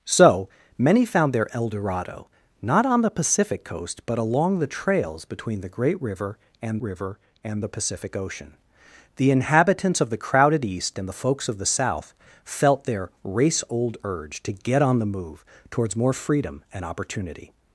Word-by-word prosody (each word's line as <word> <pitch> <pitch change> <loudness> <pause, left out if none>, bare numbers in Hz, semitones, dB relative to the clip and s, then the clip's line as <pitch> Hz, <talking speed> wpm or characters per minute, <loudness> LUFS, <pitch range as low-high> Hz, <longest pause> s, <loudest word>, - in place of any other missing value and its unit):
So, 95 +1 +7 0.3
many 190 - +5
found 160 - +2
their 110 -3 0
El 115 -1 -2
Dorado, 100 -4 -6 0.3
not 225 +6 +3
on 240 -2 +4
the 215 -3 +2
Pacific 205 +3 +1
Coast 85 +1 -9
but 115 0 -3
along 140 +12 +1
the 145 -5 -1
trails 80 - -2
between 110 -4 -7
the 95 - -10
Great 135 - -1
River 100 -2 -6 0.2
and 110 -2 -5
River 100 -2 -7 0.3
and 105 -1 -6
the 110 - -4
Pacific - - -5
Ocean. 95 -1 -9 0.6
The 135 +1 +4
inhabitants 165 +8 +4
of - - +2
the 110 - -4
crowded 140 +3 +4
East 90 -3 -4
and 95 - -7
the 95 - -10
folks 135 +2 -1
of 120 -6 -5
the 95 - -7
South - - 0 0.3
felt 140 -2 +2
their 100 -9 -5
race 135 +12 +2
old 120 0 -2
urge 75 -7 -7
to 105 - -5
get 120 +8 0
on 130 -4 +4
the 110 - -1
move 95 -7 -8 0.2
towards 115 -2 -2
more 130 +3 +2
freedom 130 - -2
and - - -9
opportunity. - - -8
115 Hz, 175 wpm, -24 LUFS, 100-145 Hz, 0.6 s, So